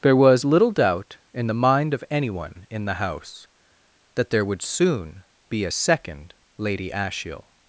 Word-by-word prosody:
There 135 -2 +6
was 130 -2 +7
little 165 +12 +5
doubt 95 - 0 0.2
in 120 -1 -4
the 110 - -1
mind 135 +6 +3
of 140 - -3
anyone 105 - -5
in 110 -2 -7
the 95 -1 -3
house 95 -2 -8 0.7
that - - -2
there 110 -2 +3
would 100 -2 -4
soon 100 - -1 0.2
be 110 -3 -3
a 90 - -4
second 90 - -1 0.2
Lady 100 -3 -4
Ashiel. 100 -1 -6
110 Hz, 165 wpm, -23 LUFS, 95-135 Hz, 0.7 s, was